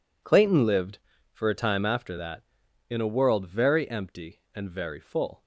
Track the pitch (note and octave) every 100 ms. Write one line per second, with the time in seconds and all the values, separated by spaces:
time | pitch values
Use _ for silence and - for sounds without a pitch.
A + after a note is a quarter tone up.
0 | _ _ - F3 G#3 F3 A2 G2 F#2 -
1 | _ _ _ _ A2 G2+ A2+ G2 G#2 A#2+
2 | - F2 E2 D#2 _ _ _ _ _ A#2
3 | A2 A2+ C3 G#2+ F#2 G2 C3 D#3 C#3+ A2
4 | F#2+ - E2 - _ G#2+ G2+ F2 E2+ D2
5 | _ E3 B2 -